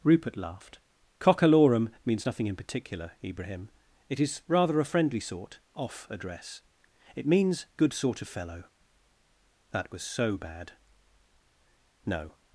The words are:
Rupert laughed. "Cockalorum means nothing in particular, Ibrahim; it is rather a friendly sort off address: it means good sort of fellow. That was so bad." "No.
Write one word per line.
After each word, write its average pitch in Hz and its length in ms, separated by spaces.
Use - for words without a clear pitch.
Rupert 160 320
laughed. 90 440
"Cockalorum 151 680
means 113 220
nothing 113 220
in 98 80
particular, 90 580
Ibrahim; 92 460
it 135 100
is 143 280
rather 165 320
a 147 60
friendly 143 360
sort - 400
off - 340
address: 90 520
it 131 120
means 185 400
good 156 160
sort 123 300
of 107 60
fellow. 87 380
That - 200
was 92 120
so 110 340
bad." 82 360
"No. 78 300